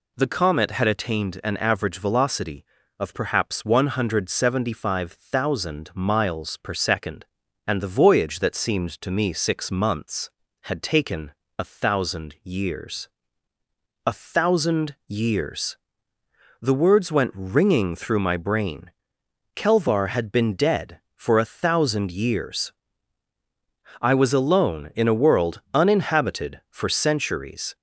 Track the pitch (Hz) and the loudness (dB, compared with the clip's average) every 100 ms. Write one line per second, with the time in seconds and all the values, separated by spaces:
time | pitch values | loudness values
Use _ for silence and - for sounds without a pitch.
0 | _ - 131 - 185 156 104 - 113 104 | _ -4 -2 2 2 2 0 0 0 0
1 | - 110 98 85 107 101 110 104 101 90 | -2 -2 -2 -4 -6 -2 0 0 0 -2
2 | 101 120 139 - 82 73 _ _ _ _ | 0 0 0 -2 -4 -8 _ _ _ _
3 | 98 - 110 104 - - 107 120 139 127 | -8 -6 -2 0 0 -4 2 2 2 -2
4 | 117 107 92 - 123 127 120 110 107 92 | 0 0 0 0 2 0 -4 -4 -2 -2
5 | 87 - - 131 143 131 85 73 78 92 | -4 -10 -4 -2 0 -2 -4 -8 -10 -4
6 | 95 107 104 80 80 - - 90 - 98 | 0 2 0 -2 -8 -10 -8 -4 0 0
7 | 87 76 - _ _ _ - 101 95 101 | -2 -12 -20 _ _ _ -4 -4 -2 4
8 | 190 151 80 - 90 - - 98 87 - | 6 6 0 -2 -4 -2 -2 -2 -4 -6
9 | - 95 104 82 - - - 92 107 80 | -6 -2 -2 -2 -4 -4 -4 -2 -2 -2
10 | - - - _ _ _ - 87 - 156 | -6 -10 -10 _ _ _ -10 -8 0 0
11 | - 85 76 _ _ - 90 - 117 101 | 0 -8 -8 _ _ -10 -10 -4 -2 0
12 | 90 85 78 - 90 92 98 76 - - | -2 -6 -10 -14 -8 -4 -4 -6 -10 -12
13 | - _ _ _ _ _ _ _ _ _ | -14 _ _ _ _ _ _ _ _ _
14 | - - - 170 170 180 156 160 156 - | -6 -6 -2 0 2 2 2 0 -2 -8
15 | _ 104 117 101 73 - - - _ _ | _ -4 0 0 -2 -6 -8 -8 _ _
16 | _ _ _ _ _ _ 120 135 175 208 | _ _ _ _ _ _ 0 2 6 4
17 | 180 151 123 98 95 110 202 147 92 85 | 4 0 0 -2 0 2 4 4 2 -2
18 | - 107 92 87 90 110 98 71 - _ | 0 0 2 0 0 -2 -2 -6 -16 _
19 | _ _ _ _ _ - 202 226 139 104 | _ _ _ _ _ -2 4 4 4 2
20 | 98 127 110 123 117 95 147 113 82 - | 0 -2 0 0 0 2 0 0 -6 -18
21 | _ _ - 110 110 - 170 170 143 104 | _ _ 2 2 2 -2 0 2 2 0
22 | 98 90 120 101 67 - - _ _ _ | -2 -2 -2 -2 -4 -6 -6 _ _ _
23 | _ _ _ _ _ _ _ _ _ - | _ _ _ _ _ _ _ _ _ -2
24 | 120 131 131 135 135 185 135 80 71 - | 2 4 4 2 4 4 2 -2 -8 0
25 | 117 110 151 110 85 - _ 139 185 208 | 2 4 4 4 2 -4 _ 2 4 2
26 | - 156 113 - 73 - _ - 98 - | 2 0 0 -4 -8 -10 _ -6 -2 0
27 | 151 151 - 80 69 - - - | 2 0 -2 -4 -6 -10 -10 -10